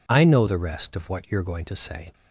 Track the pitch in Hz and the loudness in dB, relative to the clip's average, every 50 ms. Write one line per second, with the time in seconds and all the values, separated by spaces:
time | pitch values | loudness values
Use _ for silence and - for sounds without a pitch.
0 | _ - 117 143 165 170 151 127 110 101 98 87 87 82 76 - - - - - | _ 2 4 6 6 6 6 4 4 0 -2 -4 -4 -6 -8 -10 -12 -10 -10 -12
1 | - - 95 90 - _ 107 98 90 92 87 85 82 - 98 - - - 85 85 | -8 -8 -10 -10 -6 _ -4 -4 -4 -4 -8 -8 -8 -8 -8 -8 -8 -8 -10 -12
2 | 82 85 _ _ _ _ | -16 -18 _ _ _ _